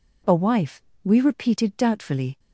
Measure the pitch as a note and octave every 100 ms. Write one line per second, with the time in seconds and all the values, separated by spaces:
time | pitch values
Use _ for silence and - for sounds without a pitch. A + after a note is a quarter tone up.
0 | _ _ - E3+ G3 A#3+ D3 - _ _
1 | F#3+ A#3 C#4 - B3 A3 A3+ - A#3+ G#3+
2 | - C3+ C3 C3+ _